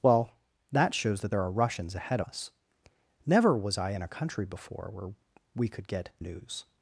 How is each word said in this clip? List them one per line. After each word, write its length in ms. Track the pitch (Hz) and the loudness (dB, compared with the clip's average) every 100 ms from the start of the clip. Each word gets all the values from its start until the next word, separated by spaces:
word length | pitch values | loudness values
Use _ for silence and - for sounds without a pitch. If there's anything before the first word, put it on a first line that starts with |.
Well, 300 | 131 117 117 _ _ _ _ | 8 6 2 _ _ _ _
that 220 | 139 175 | 2 2
shows 280 | - 113 98 | 2 0 0
that 120 | 101 | 0
there 120 | 101 | 0
are 80 | 92 | 0
Russians 440 | 98 117 - 85 | 2 0 0 -6
ahead 260 | 101 - 127 | -8 -2 -2
us. 320 | - - - _ _ _ _ _ _ _ | -2 -8 -14 _ _ _ _ _ _ _
Never 320 | - 202 233 123 | 4 6 6 4
was 200 | 101 98 | 0 -2
I 140 | 95 | -2
in 120 | 101 | -2
a 40 | 87 | -6
country 380 | - 160 - | -4 -4 -2
before 440 | 98 - - - 87 | -4 -6 -10 -10 -10
where 220 | 92 92 101 _ _ _ | -10 -10 -12 _ _ _
we 140 | 117 113 | -4 -4
could 180 | - 98 | -4 -6
get 240 | 95 87 _ | -6 -6 _
news. 460 | 87 85 - - - _ | -12 -10 -12 -14 -16 _